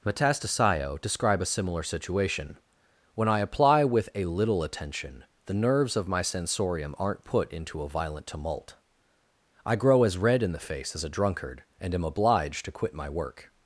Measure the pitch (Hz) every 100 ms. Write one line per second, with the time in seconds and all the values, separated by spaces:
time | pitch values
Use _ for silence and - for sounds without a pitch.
0 | 104 - 143 147 110 - 110 82 69 -
1 | 107 - 113 98 92 - 92 85 80 82
2 | - 95 92 - 76 - _ _ _ _
3 | _ - 110 107 101 - 139 151 143 117
4 | 104 104 90 87 110 95 78 - 76 -
5 | 76 65 - _ - 101 117 139 131 113
6 | 95 90 90 92 85 - 95 85 73 71
7 | 98 - - 120 85 82 80 82 73 76
8 | 80 76 - 78 78 73 - - _ _
9 | _ _ _ _ _ _ 117 113 131 131
10 | 113 90 113 127 101 82 - 73 - -
11 | 78 - 101 87 65 62 _ _ 92 87
12 | 82 78 107 107 73 - - - 113 76
13 | 71 78 67 - - _